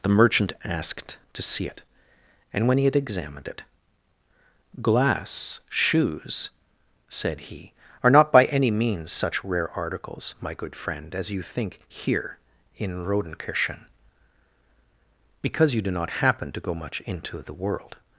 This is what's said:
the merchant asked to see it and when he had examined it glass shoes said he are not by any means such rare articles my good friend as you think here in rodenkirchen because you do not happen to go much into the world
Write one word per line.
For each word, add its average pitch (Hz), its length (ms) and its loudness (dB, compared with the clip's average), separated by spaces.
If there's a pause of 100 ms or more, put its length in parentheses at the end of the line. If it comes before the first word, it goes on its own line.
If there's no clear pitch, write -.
the 101 60 2
merchant 104 440 4 (100)
asked - 540 -4 (160)
to - 80 -6
see - 260 4
it - 160 -10 (720)
and 110 140 2
when 131 100 4
he 139 80 2
had 135 100 2
examined 82 520 -4
it - 160 -12 (1160)
glass 113 760 2 (100)
shoes - 800 0 (580)
said 78 320 -2
he - 340 -16 (280)
are 123 80 6
not 151 220 8
by 131 140 10
any 139 260 2
means 104 400 -2
such - 320 -2
rare 87 280 -2
articles - 680 -8
my 80 140 -8
good 80 220 -10
friend 78 380 -8
as 92 180 -2
you 95 100 -4
think - 460 -6
here - 500 -4 (400)
in 90 280 -6
rodenkirchen - 800 -4 (1600)
because 143 320 2
you 110 80 0
do 95 100 -2
not 85 180 -2
happen 127 440 -2
to 92 60 -8
go 87 140 -4
much 80 280 -8
into 82 400 -8
the 76 120 -12
world 92 440 -6 (200)